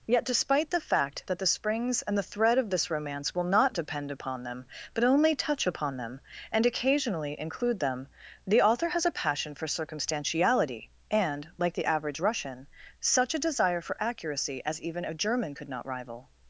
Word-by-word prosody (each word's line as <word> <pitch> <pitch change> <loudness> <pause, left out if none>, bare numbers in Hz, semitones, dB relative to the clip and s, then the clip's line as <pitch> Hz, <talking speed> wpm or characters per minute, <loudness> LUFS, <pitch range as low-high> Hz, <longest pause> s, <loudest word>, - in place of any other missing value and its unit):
Yet, 240 +1 +3
despite 275 +4 +2
the 350 -1 +1
fact 140 - 0
that 185 -2 -3
the 190 -3 +4
springs 235 +3 -1
and 205 0 -1
the 200 - -1
thread 225 +3 +3
of 240 -6 +1
this 180 -2 +1
romance 145 -2 -3
will 180 - +1
not 205 +9 +4
DEPEND 145 -4 -4
upon 130 -2 -7
them, 125 +1 -8 0.3
but 230 - +1
only 295 +5 +6
touch 295 -6 0
upon 145 -6 -2
them, 125 +2 -8 0.3
and 220 +1 +3
occasionally 240 - +1
include 225 +7 -2
them, 130 -1 -2 0.4
the 215 +5 +6
author 235 +10 +4
has 345 0 0
a 345 - +4
passion 145 - -2
for 160 - -6
circumstantiality, 155 - 0 0.2
and, 160 -8 0
like 175 -1 0
the - - -3
average 150 -1 0
Russian, 140 - -2 0.3
such 250 +2 +4
a 315 - -2
desire 185 - +2
for - - -6
accuracy 150 - -3
as 155 +1 -3
even 170 +1 -5
a 160 - -5
German 210 - -1
could 145 0 -12
not 125 -2 -7
rival. 125 -2 -9
175 Hz, 185 wpm, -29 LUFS, 145-235 Hz, 0.4 s, only